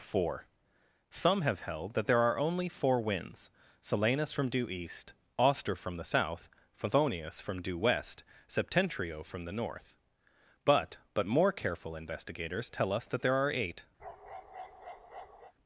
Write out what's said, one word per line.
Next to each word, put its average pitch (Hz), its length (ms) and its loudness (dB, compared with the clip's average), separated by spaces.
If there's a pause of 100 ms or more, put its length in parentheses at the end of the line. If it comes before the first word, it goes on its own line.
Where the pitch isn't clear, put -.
Four, 82 460 -2 (640)
Some 190 300 4
have 123 200 0
held 82 340 -6
that 110 140 0
there 120 120 6
are 117 200 4
only 175 300 0
four 127 320 2
winds: 92 500 -4 (300)
Solanus 120 500 2
from 135 180 0
due 123 200 -2
east; 87 440 -10 (240)
Auster 127 380 4
from 87 220 -6
the 82 80 -6
south; 95 440 -2 (240)
Favonius 110 680 0
from 92 200 -4
due 87 160 -2
west; 90 460 0 (240)
Septentrio 101 800 0
from 87 180 -8
the 85 80 -6
north. - 460 -6 (680)
But 139 360 4 (160)
But 98 120 2
more 160 240 6
careful 85 460 -4
investigators 80 720 -6
tell 98 240 0
us 113 140 -2
that - 160 -4
there 131 120 2
are 135 160 2
eight. 92 360 -4 (1800)